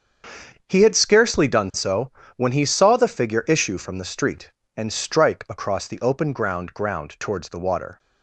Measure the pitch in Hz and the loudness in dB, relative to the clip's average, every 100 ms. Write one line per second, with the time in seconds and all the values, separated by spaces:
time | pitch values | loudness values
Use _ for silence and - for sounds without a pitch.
0 | _ _ - - - _ _ 190 220 - | _ _ -20 -20 -20 _ _ 4 4 4
1 | - 208 233 - 143 113 98 - 101 98 | 4 4 4 2 2 2 0 -4 -2 -2
2 | 127 _ - - 123 135 143 - 196 240 | -4 _ -20 -2 0 0 0 4 4 6
3 | 233 - 113 110 - 160 - 90 - 92 | 2 0 -2 0 0 0 0 -6 -8 -10
4 | 90 - 131 82 - _ _ - 110 - | -10 -4 -4 -4 -16 _ _ -10 -8 -6
5 | - 160 151 95 - 110 - 95 - 113 | -2 2 2 0 -12 -8 -4 -4 -6 -4
6 | 120 135 156 123 104 90 90 - 104 87 | -2 0 -4 -2 -4 -4 -8 -6 -4 -4
7 | 76 - - 95 - 90 92 87 58 - | -8 -10 -6 -6 -6 -6 -2 -2 -4 -16
8 | _ _ | _ _